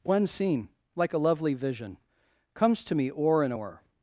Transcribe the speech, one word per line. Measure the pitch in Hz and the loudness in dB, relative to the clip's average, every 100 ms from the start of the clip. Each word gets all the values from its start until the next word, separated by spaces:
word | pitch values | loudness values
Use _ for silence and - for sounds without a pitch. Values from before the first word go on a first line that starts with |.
One | 170 196 196 | 2 2 2
scene, | - 196 139 104 _ _ | 0 0 0 -4 _ _
like | - 175 | -4 -2
a | 165 | 2
lovely | 156 156 156 | 2 2 0
vision. | 131 135 117 117 139 _ _ _ _ _ | -2 -4 -6 -10 -14 _ _ _ _ _
Comes | - 226 233 | 0 2 2
to | - | 0
me | 160 131 | 0 0
o'er | 151 151 160 | 0 2 2
and | 139 | 2
o'er. | 117 101 82 _ _ | -2 -8 -14 _ _